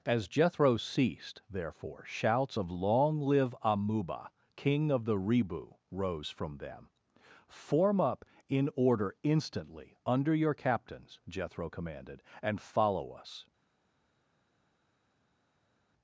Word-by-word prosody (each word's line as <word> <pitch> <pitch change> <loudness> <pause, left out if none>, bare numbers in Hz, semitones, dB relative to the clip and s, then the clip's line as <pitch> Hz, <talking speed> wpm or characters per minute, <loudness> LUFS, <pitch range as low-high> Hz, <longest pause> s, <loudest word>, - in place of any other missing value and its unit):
As 120 -2 +1
Jethro 150 -5 +4
ceased, 110 - -2
therefore, - - -9
shouts 130 -1 0
of 100 -6 -3
"Long 120 - +3
live 135 -3 +3
Amuba, 105 -1 -1 0.3
king 145 +2 +1
of 130 -5 +1
the 110 -3 +1
Rebu!" 115 +5 0 0.2
rose 90 -5 -4
from 70 -2 -8
them. - - -13 0.6
"Form 190 +7 +2
up 180 - +1 0.2
in 135 +1 +1
order 120 -6 +3
instantly 80 - -2
under 140 +6 +3
your 155 -1 +3
captains," - - -4
Jethro - - -7
commanded, 80 -3 -11 0.2
"and 105 -2 -2
follow 105 -3 0
us." - - -15
120 Hz, 110 wpm, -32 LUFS, 100-145 Hz, 0.6 s, Jethro